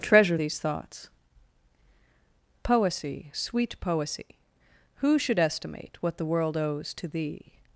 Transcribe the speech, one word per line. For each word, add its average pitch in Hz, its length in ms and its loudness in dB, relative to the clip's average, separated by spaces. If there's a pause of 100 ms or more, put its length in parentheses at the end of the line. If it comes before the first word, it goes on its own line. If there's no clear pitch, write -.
Treasure 196 360 6
these 156 240 -2
thoughts. - 500 -6 (1500)
'Poesy, 160 720 0
sweet - 480 -4
poesy, - 560 -4 (600)
who 294 220 4
should 220 200 0
estimate - 640 -2
what 170 160 -2
the 165 80 -4
world 160 320 0
owes 151 380 -4
to - 120 -10
thee! 160 460 -8 (220)